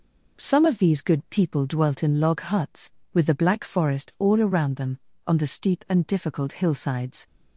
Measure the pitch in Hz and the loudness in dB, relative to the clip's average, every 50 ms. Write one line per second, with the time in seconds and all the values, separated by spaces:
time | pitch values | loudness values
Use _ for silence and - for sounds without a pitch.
0 | _ _ _ _ _ _ _ - - - 269 294 320 330 240 - 190 170 156 147 | _ _ _ _ _ _ _ -6 -2 2 4 4 4 2 2 2 2 2 2 2
1 | - - 165 147 - _ - 208 185 - - 143 139 131 160 156 156 151 139 - | 2 0 0 0 0 _ 0 0 0 2 0 -2 -2 0 0 0 0 0 0 0
2 | 165 151 147 147 156 160 165 - - 165 202 196 143 - _ - - - - - | 0 0 0 2 2 0 0 -2 -4 -4 -2 -2 -2 -4 _ -12 -12 -12 -12 -20
3 | - _ - 180 147 165 147 - 165 175 208 - - - - 190 160 147 139 139 | -20 _ -2 0 2 2 0 0 0 0 0 -2 -6 -4 -2 0 0 0 0 -2
4 | - - _ _ 196 196 214 220 220 196 185 170 151 139 135 135 135 131 131 - | -6 -10 _ _ 0 2 2 2 2 0 0 0 0 -2 -2 -4 -4 -6 -6 -8
5 | - - - - _ - 170 156 151 143 - - - 196 180 - - _ 190 180 | -12 -20 -20 -12 _ 0 0 0 0 -2 -4 -2 -2 -2 -2 -2 -2 _ 0 0
6 | 160 - 196 185 - 156 - - 139 139 - - 185 170 147 - - 143 131 123 | 2 0 -2 -2 -4 -6 -4 -4 -6 -6 -4 -2 0 0 0 0 -2 -4 -4 -4
7 | 123 127 - - - _ _ _ _ _ _ | -4 -6 -8 -10 -10 _ _ _ _ _ _